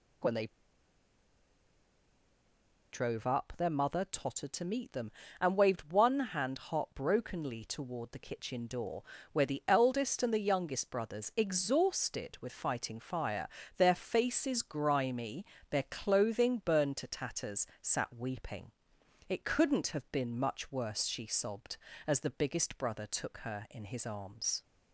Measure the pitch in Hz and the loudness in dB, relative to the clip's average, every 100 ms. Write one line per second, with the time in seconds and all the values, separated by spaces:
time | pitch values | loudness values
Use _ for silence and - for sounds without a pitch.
0 | _ _ 127 113 110 _ _ _ _ _ | _ _ -2 -2 -6 _ _ _ _ _
1 | _ _ _ _ _ _ _ _ _ _ | _ _ _ _ _ _ _ _ _ _
2 | _ _ _ _ _ _ _ _ _ - | _ _ _ _ _ _ _ _ _ -2
3 | 123 113 127 135 - - 175 143 139 170 | -2 0 0 0 -2 -2 0 2 0 0
4 | 196 - 139 - 139 - 175 240 - 131 | -4 -6 -6 -6 -8 -6 -4 -4 -4 -6
5 | 113 - - - 180 190 202 185 147 185 | -6 -10 -20 0 2 6 6 6 2 6
6 | 240 277 240 156 131 131 - 156 - - | 6 4 0 0 -2 -2 -4 -2 -2 -2
7 | 139 214 - 175 147 113 107 - 127 123 | 2 2 2 -4 -4 -6 -8 -8 -6 -8
8 | 120 131 - - - 123 117 127 101 80 | -8 -12 -10 -10 -6 -6 -4 -4 -4 -6
9 | - - - 156 139 139 - 202 240 277 | -12 -20 -4 2 2 2 4 6 6 4
10 | 269 - 240 220 202 185 170 131 - 123 | -2 0 0 2 2 2 0 -4 -4 -4
11 | 113 104 - - 202 185 180 285 381 - | -4 -6 -4 0 0 0 2 4 4 2
12 | - 135 87 - 123 - 151 123 - 113 | -4 -4 -8 -10 -10 -4 -2 -2 -4 -10
13 | - 175 127 104 - - - - 180 180 | -6 -2 0 -2 -4 -10 -18 4 6 6
14 | - 233 247 - 269 247 - 151 147 143 | 2 2 2 -2 -2 -4 -4 0 2 4
15 | 131 123 117 131 - - - 143 - - | 2 -2 -4 -8 -10 -20 -2 -2 -2 -6
16 | - 196 220 220 240 247 - 156 143 139 | 2 4 6 4 2 2 2 4 4 -2
17 | 131 - 123 - 117 104 - - - - | -8 -6 -6 -4 -6 -6 -8 -8 -4 -2
18 | - 117 127 131 - 98 - _ _ _ | -2 -4 -6 -4 -6 -10 -10 _ _ _
19 | _ _ - 185 - - 311 240 - 151 | _ _ -6 -4 0 4 4 4 0 -4
20 | - 139 120 117 135 - - 135 110 104 | -2 -2 -2 0 -2 -2 -6 -4 -4 -4
21 | - - 110 - 117 101 - - - - | -4 -4 -4 -4 -4 -8 -12 -14 -14 -10
22 | - 143 143 - 143 170 - - 123 107 | -2 0 0 -2 -2 0 -4 -2 -4 -4
23 | 107 - - - 120 104 101 120 101 120 | -6 -6 -6 -8 -8 -8 -8 -12 -8 -6
24 | 120 104 98 110 - - _ _ _ | -6 -8 -10 -6 -4 -4 _ _ _